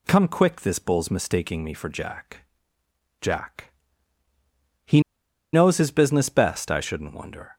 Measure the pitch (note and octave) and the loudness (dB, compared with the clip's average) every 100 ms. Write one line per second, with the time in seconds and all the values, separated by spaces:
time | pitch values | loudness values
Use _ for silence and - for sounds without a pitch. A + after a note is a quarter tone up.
0 | - G3+ F3+ - F3+ - - F2 - F2 | 4 4 4 2 0 0 -4 -4 0 -2
1 | E2 F#2 - F2+ E2 E2 D#2 D#2 D#2+ - | 0 -6 -2 -2 -2 -6 -8 -10 -10 -10
2 | D2 - - - _ _ _ _ _ _ | -10 -12 -18 -20 _ _ _ _ _ _
3 | _ _ G#2 E2 - - - _ _ _ | _ _ -4 -4 -8 -20 -20 _ _ _
4 | _ _ _ _ _ _ _ _ _ D3+ | _ _ _ _ _ _ _ _ _ 4
5 | - _ _ _ _ D#3+ F3+ E3+ D3+ - | 4 _ _ _ _ 4 4 4 0 2
6 | C#3+ C#3+ C3 - G2 - - D2+ - D#2+ | 2 2 2 2 0 -2 -6 -6 -4 -10
7 | D2+ D#2 E2+ E2 - | -10 -14 -16 -18 -20